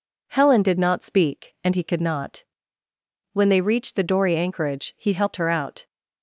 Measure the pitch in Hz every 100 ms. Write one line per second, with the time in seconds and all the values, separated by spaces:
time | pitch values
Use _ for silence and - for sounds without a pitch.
0 | _ _ _ 262 285 233 190 180 180 185
1 | - 190 156 - - _ 180 185 170 165
2 | 165 151 139 - _ _ _ _ _ _
3 | _ _ _ 196 202 190 185 233 - -
4 | 175 190 190 165 180 - 147 139 - _
5 | 208 180 202 - 165 165 139 - - _
6 | _ _